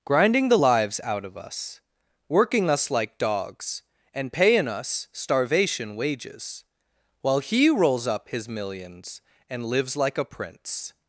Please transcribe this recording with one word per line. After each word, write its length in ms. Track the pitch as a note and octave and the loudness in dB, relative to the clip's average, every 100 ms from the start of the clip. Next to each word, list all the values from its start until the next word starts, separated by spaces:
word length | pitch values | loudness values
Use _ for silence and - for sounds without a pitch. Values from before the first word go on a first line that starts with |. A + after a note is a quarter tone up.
Grinding 460 | - C#3+ G#3 B3+ C4 | 2 4 4 4 4
the 80 | |
lives 460 | A3+ C3+ A#2 G#2+ - | 6 6 4 2 -4
out 220 | B2 G#2 | -6 -6
of 120 | G2 F#2+ | -6 -14
us! 440 | G2+ - - - _ _ _ _ _ | -14 -12 -12 -16 _ _ _ _ _
Working 400 | D#3+ A3+ A#3+ F3+ | 2 4 2 2
us 200 | C#3+ - | 0 0
like 300 | B2+ A2 _ | -2 -2 _
dogs, 640 | A2 G#2 F#2 G2 - - _ _ _ | -2 -2 -4 -10 -12 -12 _ _ _
and 160 | C#3 C3+ | -8 -8
paying 380 | D#3 G3 A#3 C3 | 2 4 4 0
us 400 | G#2 - - - | -4 -6 -10 -10
starvation 840 | - - C3+ B2 D#3+ G3 - A2 G#2 | -16 -2 0 2 0 0 -4 -8 -4
wages, 680 | C#3+ C3+ - - - - _ _ _ _ _ _ | -4 -4 -10 -14 -14 -16 _ _ _ _ _ _
while 160 | C#3 C3+ | 0 0
he 320 | - A#3 D4+ | 0 4 4
rolls 360 | C#4 D#3+ B2+ A#2+ | 6 2 2 -2
up 220 | G#2+ - | -4 -4
his 180 | B2 G#2+ | -8 -6
millions 760 | A2 G2 F#2+ F2+ F2 - - _ _ _ | -6 -6 -8 -12 -16 -18 -18 _ _ _
and 160 | B2 | -8
lives 320 | A#2 B2+ C3 C#3+ | -2 0 0 -2
like 220 | C#3 D3+ | -2 -2
a 60 | |
prince!" 720 | C#3 - F2 - - - - _ | -6 -8 -12 -12 -12 -12 -12 _